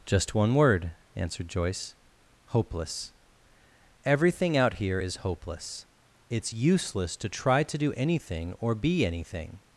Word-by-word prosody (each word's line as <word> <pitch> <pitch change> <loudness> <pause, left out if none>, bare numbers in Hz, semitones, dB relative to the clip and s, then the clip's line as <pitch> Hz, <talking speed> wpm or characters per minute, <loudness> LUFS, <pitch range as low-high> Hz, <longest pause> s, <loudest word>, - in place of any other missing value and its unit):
"Just 100 -3 +2
one 110 +3 +4
word," 110 - +5 0.2
answered 85 0 -5
Joyce, 90 +1 -3 0.5
"'Hopeless!' - - -3 0.9
Everything 170 +3 +4
out 125 -4 +4
here 95 -3 -1
is 90 -1 -3
hopeless. 90 -3 -7 0.4
It's 115 0 -3
useless 115 - +1
to - - -6
try 130 +2 +3
to 155 +1 -5
do 145 -2 0
anything 115 - -2
or 115 0 0
be 155 +8 +2
anything. 85 -1 -6
115 Hz, 130 wpm, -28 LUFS, 90-145 Hz, 0.9 s, word